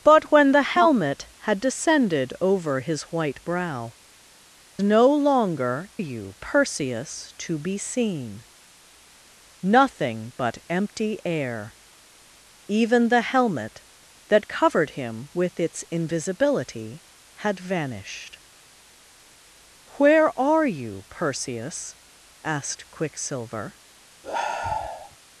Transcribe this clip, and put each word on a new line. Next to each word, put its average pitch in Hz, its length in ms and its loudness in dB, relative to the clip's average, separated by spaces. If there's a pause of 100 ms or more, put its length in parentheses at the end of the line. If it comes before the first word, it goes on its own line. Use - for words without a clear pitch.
But 302 280 6
when 294 200 8
the 277 120 6
helmet 247 640 2 (100)
had 208 200 -2
descended 240 800 0
over 175 380 0
his 143 240 -4
white 160 400 -4
brow, 160 500 -6 (880)
no 220 320 6
longer 196 840 0
you 113 400 -8
Perseus - 1040 -4
to 165 200 -6
be 180 200 -6
seen! 143 640 -4 (1200)
Nothing 165 760 2
but 120 220 -2 (100)
empty 202 560 -4
air! 123 520 -6 (920)
Even 233 400 4
the 233 140 4
helmet, 214 600 -2 (460)
that 208 200 4
covered 208 420 0
him 117 420 -10
with 180 280 -2
its - 300 -4
invisibility, 165 1120 -4 (300)
had 202 260 -4
vanished! 151 800 -8 (1600)
"Where 311 400 6
are 302 280 2
you, 117 440 -6
Perseus?" 131 840 -6 (480)
asked - 480 -8
Quicksilver. 123 840 -8 (1600)